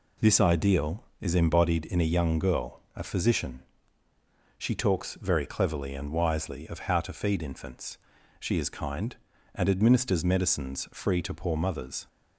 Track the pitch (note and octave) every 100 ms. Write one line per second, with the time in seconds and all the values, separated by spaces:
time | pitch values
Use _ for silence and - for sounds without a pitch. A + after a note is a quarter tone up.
0 | _ _ A2 - F#2+ E2+ G2+ F2+ D2+ F#2+
1 | - _ F#2+ F2 E2 E2+ E2 E2 D#2 F2+
2 | D#2+ E2+ E2 D#2+ F#2+ D2 B1 - _ -
3 | - G2 G2 A#2 C2+ B1+ - _ _ _
4 | _ _ _ _ _ _ - G#2+ A2 F#2+
5 | - - F#2+ E2+ C#2 - F2+ D2 C#2 C#2
6 | C#2+ D#2+ E2+ D#2+ - C#2 D#2 E2+ - F2
7 | - F2 G#2 F#2+ D2+ C2 C2+ B1 - -
8 | _ _ _ _ - F2+ C#2+ - C#2+ D2
9 | G#2+ - _ _ _ - F#2+ F#2+ A2 B2
10 | - F2 F2+ F#2 F#2 - C2+ C2+ - -
11 | - F2+ - D2+ F2+ D#2+ F#2 D2+ C2 -
12 | - _ _